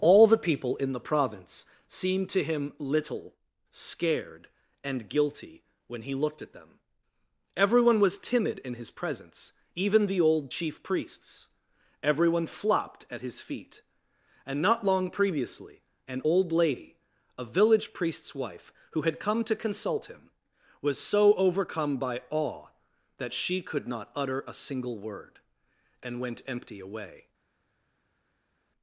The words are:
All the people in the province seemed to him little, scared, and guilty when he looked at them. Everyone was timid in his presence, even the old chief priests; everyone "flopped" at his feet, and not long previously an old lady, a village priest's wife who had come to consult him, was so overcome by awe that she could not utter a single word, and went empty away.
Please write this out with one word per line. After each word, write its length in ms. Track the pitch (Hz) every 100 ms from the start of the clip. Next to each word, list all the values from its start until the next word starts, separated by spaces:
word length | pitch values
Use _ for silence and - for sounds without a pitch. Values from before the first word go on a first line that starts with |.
All 240 | 156 202
the 120 | 220 220
people 400 | 175 143 123 -
in 160 | 135
the 60 | 127
province 680 | - 151 131 101 92 - - _ _
seemed 400 | - 185 185 185
to 140 | 196
him 300 | 151 151 143 -
little, 560 | 139 156 - 117 90 _ _ _ _
scared, 760 | - - - 170 143 87 82 - _ _ _
and 240 | 139 131 101
guilty 560 | 139 147 143 87 80 _ _
when 160 | _ 120
he 140 | 117
looked 260 | 135 151 147
at 120 | -
them. 260 | 90 80 _ _ _ _ _ _ _ _
Everyone 440 | - 190 240 233 220
was 180 | 196 -
timid 400 | - 247 170 101
in 140 | 131
his 160 | 117 117
presence, 640 | - 175 110 87 - - _ _
even 320 | - 196 214 202
the 120 | 190
old 320 | 156 160 139
chief 360 | - 160 -
priests; 640 | - 180 107 - - - - _ _ _ _ _
everyone 460 | 147 143 170 170 165
"flopped" 600 | - 208 170 87 - -
at 120 | 120
his 180 | 127 -
feet, 420 | - 131 90 - _ _ _ _ _ _ -
and 160 | 143
not 220 | 180 226
long 260 | 196 190 185
previously 720 | - 202 156 117 - 90 73 _ _ -
an 160 | 131
old 300 | 156 180 175
lady, 460 | 165 165 110 82 _ _ _ _ -
a 80 | 117
village 480 | 147 214 220 -
priest's 400 | - 165 - -
wife 400 | 135 117 87 - _ _
who 120 | 160 147
had 100 | 151
come 280 | 202 220 220
to 100 | 214
consult 540 | 220 196 196 151 -
him, 200 | 85 - _ _ _ _ _
was 180 | 143 139
so 320 | - 208 208 208
overcome 600 | 190 175 180 165 147 135
by 260 | 127 123 -
awe 360 | 156 143 82 73 _ _ _ _ _
that 160 | 123
she 300 | - - 180
could 260 | - 147 110
not 240 | 120 101
utter 300 | 147 135 131
a 80 | 120
single 460 | - - 131 123 110
word, 420 | 107 98 - - _ _ _ _ _ _
and 180 | 123 123
went 220 | 123 113 -
empty 340 | 123 - 101
away. 480 | 95 107 95 76 _ _ _ _ _ _ _ _ _ _ _ _ _ _ _ _